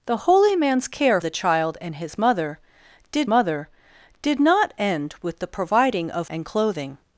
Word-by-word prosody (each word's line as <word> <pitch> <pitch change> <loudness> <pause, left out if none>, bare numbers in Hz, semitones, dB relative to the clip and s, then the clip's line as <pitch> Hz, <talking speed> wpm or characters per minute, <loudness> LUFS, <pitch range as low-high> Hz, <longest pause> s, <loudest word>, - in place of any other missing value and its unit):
The 235 -1 -1
holy 390 - +5
man's 270 -6 +1
care 255 -10 +2
the 165 -2 -5
child 160 -1 0
and 165 -3 -10
his 165 -1 -10
mother 165 -10 0 0.5
did 300 -4 -1
mother 160 -10 +1 0.5
did 290 -1 -1
not 355 +7 +4
end 170 -8 -2
with 170 -2 -7
the 180 - -6
providing 195 -1 0
of 170 -1 -5
and 160 0 -8
clothing. 150 -11 -3
195 Hz, 165 wpm, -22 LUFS, 160-260 Hz, 0.5 s, holy